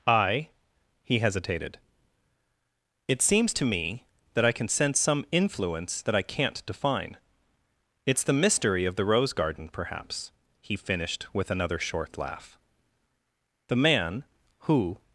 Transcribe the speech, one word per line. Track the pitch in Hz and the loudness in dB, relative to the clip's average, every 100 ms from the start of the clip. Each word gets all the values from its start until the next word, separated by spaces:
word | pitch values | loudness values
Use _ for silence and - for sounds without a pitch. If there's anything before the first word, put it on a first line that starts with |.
| - | 4
I" | 113 95 120 156 _ _ _ _ _ | 4 4 0 -4 _ _ _ _ _
he | - 120 | -2 2
hesitated | 110 95 - 85 76 - _ _ _ _ _ _ _ _ _ _ _ _ - | 2 0 -4 -6 -6 -14 _ _ _ _ _ _ _ _ _ _ _ _ -2
"it | 131 | 2
seems | - 208 233 | 4 4 2
to | - | 0
me | 131 92 80 113 _ _ _ | 0 0 -4 -8 _ _ _
that | - | 2
I | 117 | 2
can | - 117 | 2 -4
sense | - 143 135 | 0 0 2
some | - 147 - | 0 0 0
influence | 165 196 - 92 82 87 - | 0 0 -2 -4 -4 -6 -6
that | - | 0
I | 104 | 0
can't | - - 135 - - | -2 -2 -4 -4 -12
define | 98 143 117 82 - _ _ _ _ _ _ _ _ - | -4 -2 -2 -6 -14 _ _ _ _ _ _ _ _ 0
it's | 131 | 0
the | - 139 | 2 2
mystery | 185 - 110 92 92 | 4 2 2 2 0
of | 95 | 0
the | 101 | 2
rose | 110 131 | 2 2
garden, | - 80 80 - | 0 -2 -4 -10
perhaps," | - - 80 - - - _ _ _ | -10 -8 -10 -10 -12 -12 _ _ _
he | - 101 | -8 -6
finished | - 90 85 - - | -2 -2 -2 -6 -6
with | 101 92 | -4 -2
another | 92 87 85 | -2 -2 -2
short | - 85 76 - | -4 -6 -6 -8
laugh. | 69 80 - _ _ _ _ _ _ _ _ _ _ _ _ | -8 -8 -16 _ _ _ _ _ _ _ _ _ _ _ _
The | 123 | 2
man, | 151 135 82 104 - _ _ _ | 4 2 0 -6 -10 _ _ _
who | - 147 90 95 _ | 0 2 2 -6 _